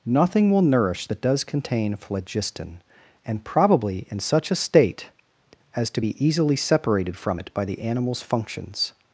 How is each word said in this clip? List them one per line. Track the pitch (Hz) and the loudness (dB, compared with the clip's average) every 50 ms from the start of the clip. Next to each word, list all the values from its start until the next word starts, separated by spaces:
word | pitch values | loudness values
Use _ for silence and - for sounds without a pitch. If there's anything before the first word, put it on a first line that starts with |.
| _ | _
Nothing | 117 123 139 170 180 - 214 208 202 | 2 2 4 2 4 4 2 4 4
will | 196 196 | 4 4
nourish | 185 147 131 123 107 92 87 - - | 4 4 4 4 2 2 -2 -4 -6
that | - 104 - | -8 -6 -2
does | - 127 135 139 - | 0 0 0 0 -2
contain | - - 147 135 - 127 113 110 104 104 | -4 -4 -6 -4 -2 -2 -2 0 -2 -4
phlogiston, | 101 - - 101 98 92 - - 110 98 - _ - 82 82 85 85 _ _ _ _ _ _ _ _ _ | -6 -6 -6 -6 -6 -6 -4 -6 -4 -4 -4 _ -10 -12 -12 -12 -16 _ _ _ _ _ _ _ _ _
and | - 110 104 - | -6 -6 -6 -6
probably | - - 156 180 202 196 131 110 101 95 92 - _ | -2 2 2 6 6 4 4 2 -2 -4 -6 -8 _
in | 104 101 | -8 -8
such | - - - 160 - - | -2 0 0 0 2 0
a | 190 | -4
state | - - - - 165 123 90 - - - - _ _ _ _ _ _ _ _ - _ _ _ - | -4 -4 4 6 6 6 6 0 -8 -16 -20 _ _ _ _ _ _ _ _ -20 _ _ _ -4
as | 120 117 - | -4 -4 -2
to | - 120 | -2 -2
be | 113 107 107 - 135 | -2 -2 -2 0 0
easily | 156 151 165 160 147 143 | 0 2 2 2 2 2
separated | 139 - - 156 156 - 120 107 98 90 90 87 | 0 2 2 2 2 4 2 0 0 0 -4 -8
from | - - 107 90 82 | -6 -4 -4 -4 -4
it | 90 - | -8 -6
by | _ 104 101 | _ -4 -4
the | 98 95 - | -4 -4 -6
animals | 110 113 117 123 123 123 123 - | -4 -4 -2 -2 -2 -4 -4 -6
functions. | - - - 117 110 - - - 90 95 101 - - - _ _ _ _ | -4 -2 -2 -2 -2 -6 -10 -12 -12 -12 -6 -6 -6 -6 _ _ _ _